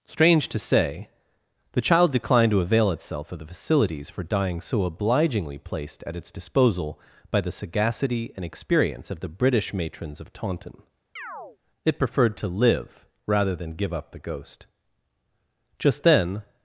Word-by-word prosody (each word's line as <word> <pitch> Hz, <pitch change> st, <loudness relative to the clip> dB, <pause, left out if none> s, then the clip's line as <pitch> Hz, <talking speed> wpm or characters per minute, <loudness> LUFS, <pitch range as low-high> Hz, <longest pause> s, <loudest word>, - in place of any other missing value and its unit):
Strange 160 Hz, -2 st, +5 dB
to -, -, -2 dB
say, -, -, +1 dB, 0.6 s
the -, -, +1 dB
child 175 Hz, -1 st, +5 dB
declined 120 Hz, -2 st, +4 dB
to 100 Hz, -2 st, +4 dB
avail 105 Hz, +3 st, +3 dB
itself 75 Hz, -2 st, -7 dB
of 90 Hz, -, -8 dB
the 75 Hz, -, -12 dB
facilities 90 Hz, -, 0 dB
for 95 Hz, -, -7 dB
dying 90 Hz, 0 st, -1 dB
so 100 Hz, +4 st, -1 dB
obligingly 105 Hz, -, 0 dB
placed 75 Hz, +1 st, -8 dB
at 85 Hz, +1 st, -7 dB
its 85 Hz, -, -9 dB
disposal 90 Hz, -, 0 dB, 0.3 s
by -, -, +3 dB
the -, -, -3 dB
sagacity 115 Hz, +5 st, -2 dB
and 95 Hz, -, -8 dB
experience 85 Hz, -, -1 dB
of 80 Hz, -, -8 dB
the 95 Hz, -, -6 dB
British 115 Hz, +6 st, +1 dB
matrons 80 Hz, -4 st, -6 dB
of -, -, -15 dB
Taunton; 90 Hz, -2 st, -8 dB, 1.0 s
it -, -, +1 dB
preferred 115 Hz, -4 st, +2 dB
to 105 Hz, -, -4 dB
live 110 Hz, +7 st, +1 dB, 0.2 s
rather 100 Hz, -3 st, +2 dB
than 80 Hz, -2 st, -9 dB
give 95 Hz, +1 st, -3 dB
up 80 Hz, -, -6 dB
the -, -, -14 dB
ghost -, -, -10 dB, 1.1 s
just -, -, +2 dB
then. 95 Hz, +4 st, +4 dB
95 Hz, 155 wpm, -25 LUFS, 85-115 Hz, 1.1 s, Strange